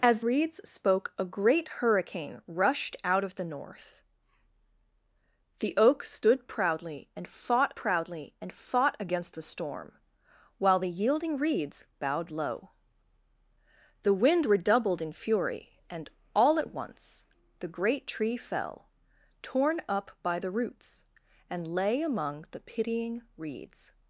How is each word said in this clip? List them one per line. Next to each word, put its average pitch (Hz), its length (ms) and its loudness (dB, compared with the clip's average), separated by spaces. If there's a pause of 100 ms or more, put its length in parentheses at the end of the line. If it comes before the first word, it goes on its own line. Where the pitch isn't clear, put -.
As 240 180 4
Reeds 277 480 0
spoke - 480 0
a 190 80 -2
great 220 540 0
hurricane 180 640 -2
rushed 190 580 0
out 190 200 2
of 185 120 -8
the 180 100 -6
north. - 580 -12 (1600)
The 214 160 0
Oak 240 260 8
stood - 440 2
proudly 165 680 -2
and 175 120 -10
fought - 480 0
proudly 170 640 -4
and 180 120 -10
fought - 460 0
against 175 360 -4
the 160 80 -8
storm, 139 500 -8 (680)
while 190 220 4
the 180 100 -2
yielding 285 480 0
Reeds 254 480 -2 (140)
bowed 151 320 -2
low. 147 380 -4 (1300)
The 202 100 4
wind 285 320 4
redoubled 208 560 4
in 156 100 -6
fury, 165 680 -4 (100)
and 165 200 -10 (240)
all 220 240 6
at - 160 -4
once - 520 -10 (340)
the 175 80 -8
great 202 400 -2
tree 226 300 -2
fell, - 500 -6 (540)
torn 302 480 0
up 202 220 -2 (120)
by 175 160 0
the 180 120 -4
roots, - 560 -4 (440)
and 170 240 -6
lay 208 280 2
among 156 500 -2
the - 80 -10
pitying 233 640 -4 (140)
Reeds. 143 580 -12 (140)